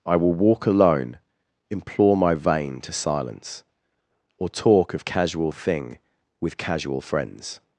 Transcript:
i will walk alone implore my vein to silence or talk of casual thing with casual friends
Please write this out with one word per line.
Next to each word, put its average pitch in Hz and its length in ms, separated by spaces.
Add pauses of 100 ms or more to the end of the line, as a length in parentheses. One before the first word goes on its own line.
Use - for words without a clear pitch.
i 87 100
will 87 180
walk 104 320
alone 82 540 (500)
implore 101 480
my 87 160
vein 76 480
to - 100
silence 67 720 (760)
or 90 120
talk 101 460
of 80 100
casual 82 480
thing 73 460 (420)
with 82 160
casual 71 460
friends 55 580 (180)